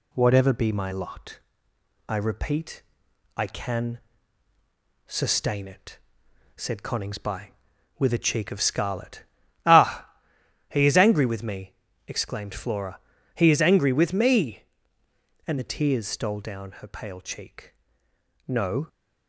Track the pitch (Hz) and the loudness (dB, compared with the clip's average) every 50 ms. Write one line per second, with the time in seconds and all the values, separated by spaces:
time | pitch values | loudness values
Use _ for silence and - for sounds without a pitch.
0 | _ _ _ 127 120 123 127 131 127 135 123 - 113 110 104 98 95 95 95 95 | _ _ _ 2 4 6 6 6 6 4 2 2 0 0 0 -2 -4 -4 -4 -6
1 | 92 - - - - - - - _ _ _ _ _ _ _ _ _ _ _ _ | -8 -8 -10 -16 -16 -18 -20 -20 _ _ _ _ _ _ _ _ _ _ _ _
2 | _ - 113 104 101 110 104 - - - 143 156 160 - - - _ _ _ _ | _ -4 -4 -2 -2 -2 -2 -4 -2 -2 -2 -4 -4 -8 -16 -20 _ _ _ _
3 | _ _ _ _ _ _ _ - 110 98 - - - 123 120 117 120 120 120 120 | _ _ _ _ _ _ _ -6 -6 -4 -6 -8 -6 -4 -2 -2 -2 -4 -6 -10
4 | _ _ _ _ _ _ _ _ _ _ _ _ _ _ _ _ _ _ _ _ | _ _ _ _ _ _ _ _ _ _ _ _ _ _ _ _ _ _ _ _
5 | _ - - - 135 117 - - - 120 107 101 98 98 95 - _ - - _ | _ -10 -6 -4 -2 -2 -2 -2 -2 -4 -6 -6 -8 -12 -14 -16 _ -20 -20 _
6 | _ _ _ _ _ _ _ _ _ _ _ - - - 113 101 - - 127 110 | _ _ _ _ _ _ _ _ _ _ _ -12 -6 -6 -6 -6 -4 -6 -4 -4
7 | 98 101 101 - - 107 98 92 101 - _ _ _ _ _ _ _ _ _ _ | -4 -6 -10 -6 -6 -6 -6 -6 -10 -16 _ _ _ _ _ _ _ _ _ _
8 | 135 123 117 113 - - - 117 101 - 101 95 - - - - 104 101 98 92 | 0 0 0 0 -2 -2 -4 -4 -6 -6 -6 -4 -4 -4 -2 -2 -2 -2 -4 -6
9 | - - - - - _ _ _ _ _ _ _ _ 170 165 160 123 - - - | -10 -14 -18 -20 -20 _ _ _ _ _ _ _ _ 8 8 8 8 6 -2 -12
10 | - _ _ _ _ _ _ _ _ _ _ _ _ _ - 143 143 143 131 180 | -16 _ _ _ _ _ _ _ _ _ _ _ _ _ 0 2 2 4 6 6
11 | 196 220 208 156 135 120 113 104 - - 101 95 95 - _ _ _ _ _ _ | 6 6 6 4 2 0 0 -4 -4 -6 -6 -8 -10 -14 _ _ _ _ _ _
12 | _ - 127 - - - - 107 104 101 - - - 123 110 101 98 95 - - | _ -10 -8 -8 -6 -6 -8 -8 -8 -8 -10 -8 -4 -4 -4 -2 -4 -6 -10 -14
13 | _ _ _ _ _ _ _ - 170 165 151 139 156 165 196 185 143 135 127 139 | _ _ _ _ _ _ _ 4 4 4 6 6 4 4 4 6 4 4 4 2
14 | 170 - 180 196 226 262 262 226 156 117 101 - _ _ _ _ _ _ _ _ | 2 2 2 0 2 4 4 2 2 0 -6 -14 _ _ _ _ _ _ _ _
15 | _ _ _ _ _ _ _ _ _ - 151 135 123 - - - 151 147 135 120 | _ _ _ _ _ _ _ _ _ -6 -4 -4 -4 -8 -4 -2 0 0 0 0
16 | 104 - - - - 107 107 104 101 107 101 98 98 95 - - - 101 - - | -2 -6 -8 -4 -4 -4 -4 -4 -8 -10 -10 -10 -12 -14 -14 -16 -16 -14 -12 -10
17 | - 107 92 90 _ - - - 98 - _ - - - _ _ _ _ _ _ | -10 -10 -10 -12 _ -12 -12 -12 -14 -18 _ -20 -20 -20 _ _ _ _ _ _
18 | _ _ _ _ _ _ _ _ _ - 127 117 101 92 95 131 156 - _ _ | _ _ _ _ _ _ _ _ _ -4 -2 -2 0 0 -2 -4 -4 -6 _ _
19 | _ _ _ _ _ | _ _ _ _ _